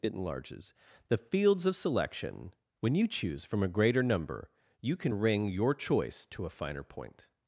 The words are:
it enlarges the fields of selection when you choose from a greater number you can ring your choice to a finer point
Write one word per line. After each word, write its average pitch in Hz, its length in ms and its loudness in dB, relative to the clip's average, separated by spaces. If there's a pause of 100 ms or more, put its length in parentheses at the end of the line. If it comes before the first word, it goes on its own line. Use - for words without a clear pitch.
it 104 120 -2
enlarges 78 600 -8 (340)
the 117 100 2
fields 196 480 4
of 185 100 2
selection 78 760 -2 (260)
when 120 160 2
you 214 120 4
choose 78 380 -4
from 101 180 0
a 95 40 2
greater 110 360 4
number 80 460 -2 (320)
you 131 140 -2
can 143 180 -2
ring 104 380 2
your 107 260 0
choice 80 520 -2
to - 180 -10
a 80 40 -6
finer 71 340 -8
point - 460 -16 (200)